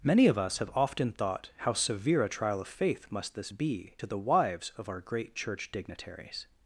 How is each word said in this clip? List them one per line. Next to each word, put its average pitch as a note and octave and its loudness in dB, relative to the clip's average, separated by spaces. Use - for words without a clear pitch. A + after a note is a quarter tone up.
Many G#3+ 8
of C3 8
us F#2+ 0
have G#2 -2
often C3 2
thought F#2+ -2
how - 2
severe A#2 2
a - 0
trial G#2 0
of F#2+ -6
faith - -2
must G2+ -6
this G2+ -8
be G#2 -4
to - -10
the G2+ -4
wives G#2+ 2
of G#2 -8
our F#2 -6
great A2+ -6
church - -6
dignitaries. - -10